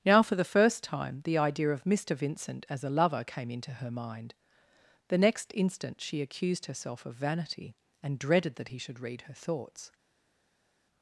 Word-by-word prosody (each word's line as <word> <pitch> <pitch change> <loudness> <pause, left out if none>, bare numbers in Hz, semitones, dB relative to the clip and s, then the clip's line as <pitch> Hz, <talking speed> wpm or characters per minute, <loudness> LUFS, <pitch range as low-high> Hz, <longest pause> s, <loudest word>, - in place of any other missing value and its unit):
Now 210 +3 +10
for 215 - -1
the 180 - +3
first 225 +5 +6
time 140 -2 -5
the 165 -1 +2
idea 150 0 +3
of 145 -3 -2
Mister 200 -2 +2
Vincent 145 +2 -5
as 145 -2 -6
a 140 - -3
lover 145 -3 +3
came 120 0 -8
into 120 +3 -8
her 125 -1 -8
mind: 115 -1 -9 0.8
the 180 - +4
next 210 +4 +5
instant 190 -2 -1
she 155 -3 -3
accused 180 +5 -2
herself 125 -2 -8
of 115 - -11
vanity, 145 -3 -4 0.3
and 140 -2 -4
dreaded 165 -1 +3
that - - -9
he 130 - -10
should 125 0 -10
read 120 +2 -9
her 140 - -14
thoughts. 165 +2 -7
145 Hz, 180 wpm, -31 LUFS, 125-180 Hz, 0.8 s, Now